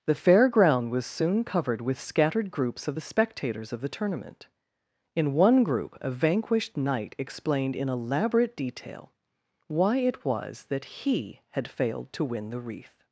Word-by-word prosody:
The 155 - +4
fair 190 - +7
ground 150 - +5
was 125 0 -1
soon 180 - 0
covered 160 - -2
with 130 +2 -2
scattered 165 +7 +1
groups 130 -7 -4
of 150 - -3
the 160 - -5
spectators 130 - -2
of 120 - -5
the 140 - -3
tournament. 200 +1 -6 0.7
In 150 -4 +1
one 220 - +7
group - - -3
a 135 - -4
vanquished 205 - 0
knight 135 -6 -2
explained 135 0 -2
in 135 +1 -3
elaborate 210 - +1
detail 130 -3 -9 0.5
why 185 +10 +2
it 250 -1 -1
was - - -4
that - - -4
he 275 -2 -4
had - - -4
failed - - -4
to 160 - -1
win 115 -5 -6
the 120 +1 -6
wreath. 115 -3 -13
150 Hz, 165 wpm, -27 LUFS, 125-210 Hz, 0.7 s, fair